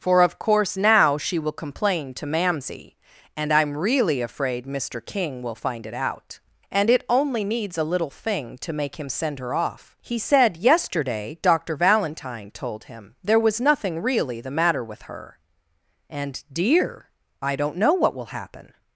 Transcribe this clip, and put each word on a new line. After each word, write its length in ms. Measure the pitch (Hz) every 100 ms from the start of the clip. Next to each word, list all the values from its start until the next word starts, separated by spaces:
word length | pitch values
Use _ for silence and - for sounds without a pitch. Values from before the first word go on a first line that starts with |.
"For 220 | 185 180
of 160 | 175 -
course, 360 | - 208 196
now 440 | 190 214 220 156 147
she 180 | - 170
will 140 | 151
complain 640 | - 151 - 208 175 135
to 100 | 127
Mamsie, 720 | 143 160 180 160 - - - _ _ - _ -
and 160 | 151
I'm 240 | 151 151 147
really 420 | 196 269 196 139
afraid 460 | 120 - 135 123
Mister 340 | 127 139 - 117
King 440 | - 202 165 127
will 180 | 123 113
find 240 | 139 120
it 80 | 107
out; 460 | 117 135 - _ - _ _ _
and 180 | 196 208
it 140 | 240 -
only 360 | 247 294 240
needs 340 | 202 233 202 170
a 140 | 156
little 180 | 180 151
thing 480 | - - 185 120 123
to 120 | -
make 220 | 151 143
him 140 | - 139
send 280 | - 160 135
her 160 | 127
off. 420 | 147 151 - - _
He 160 | - 240
said 400 | - 277 240 165
yesterday 800 | 220 311 - 175 131 110 107 160
Doctor 320 | 185 165 -
Valentine 760 | 147 180 214 165 135 135 117 101
told 360 | - 127 110
him 300 | - 117 101 _
there 180 | 185 226
was 220 | 220 214
nothing 380 | 269 294 190 160
really 420 | 214 254 139 117
the 80 | 127
matter 340 | 147 170 151
with 200 | 113 107
her 340 | - 90 82 _ _ _ _ _ _ _ _
and 340 | 147 143 135 _
dear! 600 | 139 196 330 - 101 - _ _ _
I 160 | 139
don't 220 | 139 147 175
know 160 | 233
what 220 | 370 208
will 180 | 127 117
happen." 400 | 123 - - - _ _